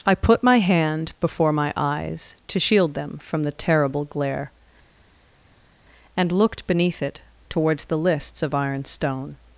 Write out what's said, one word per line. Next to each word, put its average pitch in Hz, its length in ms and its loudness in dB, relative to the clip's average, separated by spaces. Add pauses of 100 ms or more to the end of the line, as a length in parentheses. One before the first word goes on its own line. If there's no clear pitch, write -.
I 190 120 4
put - 260 4
my 247 160 6
hand 160 640 2
before 156 320 2
my 147 240 0
eyes 156 580 -4 (120)
to - 120 -4
shield 175 360 2
them 147 260 -8
from 156 220 -4
the 147 80 -2
terrible 147 540 0
glare, 139 460 -4 (1700)
and 175 160 0
looked 208 340 2
beneath 175 340 2
it 143 200 -8 (300)
towards 156 360 0
the 160 120 -2
lists 160 440 -2
of 147 120 -2
iron 139 320 -4
stone. 139 500 -4 (220)